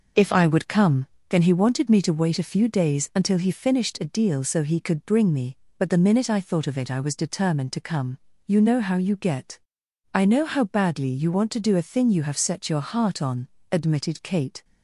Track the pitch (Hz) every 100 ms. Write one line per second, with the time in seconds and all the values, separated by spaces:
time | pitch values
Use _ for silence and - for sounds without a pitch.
0 | _ - 196 - 170 160 - 208 196 135
1 | 131 _ _ 180 170 175 214 247 262 214
2 | 180 156 165 165 165 190 233 208 160 143
3 | - 185 180 185 185 - 262 262 220 -
4 | 165 - 220 139 135 170 147 165 - 156
5 | - 220 208 143 127 - - _ 175 175
6 | 190 226 240 208 - 170 147 135 123 131
7 | 143 - 185 - 190 147 131 151 - 160
8 | 127 139 _ _ - 202 214 247 196 180
9 | 185 196 190 131 - - _ _ _ _
10 | _ 190 196 247 311 285 226 214 185 143
11 | 135 131 160 185 214 247 208 185 165 254
12 | 247 185 147 143 - 175 - 151 143 233
13 | 214 - 135 123 127 - _ 185 156 151
14 | - 151 - 180 135 - _ _